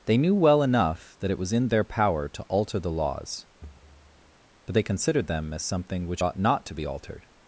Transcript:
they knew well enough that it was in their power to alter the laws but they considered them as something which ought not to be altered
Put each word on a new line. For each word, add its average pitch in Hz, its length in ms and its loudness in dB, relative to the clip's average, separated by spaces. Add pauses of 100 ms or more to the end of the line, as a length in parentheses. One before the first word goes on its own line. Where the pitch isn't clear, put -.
they 110 120 4
knew 170 180 4
well 151 260 6
enough 117 580 0
that 95 120 -2
it 95 60 0
was 92 160 -4
in 120 160 2
their 110 140 4
power 87 460 0
to - 140 -14
alter 101 360 -2
the 87 120 -4
laws 73 540 -6 (1200)
but 98 80 -8
they 107 80 4
considered 110 440 0
them 78 260 -4
as 78 100 -8
something 90 440 -4
which 87 160 -4
ought 90 200 -2
not 120 280 0
to 85 80 -12
be 76 100 -6
altered - 420 -10 (200)